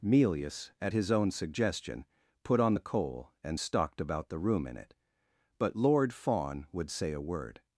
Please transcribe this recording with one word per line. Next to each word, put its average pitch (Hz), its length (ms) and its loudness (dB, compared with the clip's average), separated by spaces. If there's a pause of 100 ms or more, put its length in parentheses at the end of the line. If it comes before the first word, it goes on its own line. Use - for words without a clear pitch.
Mealyus, 101 680 2 (100)
at 98 120 -2
his 104 200 0
own 104 200 4
suggestion, 85 720 -4 (380)
put 120 180 2
on 113 140 4
the 101 80 2
coal, 67 520 -4 (100)
and 76 180 -4
stalked - 420 -2
about 78 300 -4
the 87 80 -6
room 90 280 0
in 62 120 -10
it. - 160 -18 (640)
But 107 180 0
Lord 135 360 4
Fawn 73 600 -2
would 85 180 -4
say 80 220 -2
a 73 80 -4
word. 73 420 -8 (160)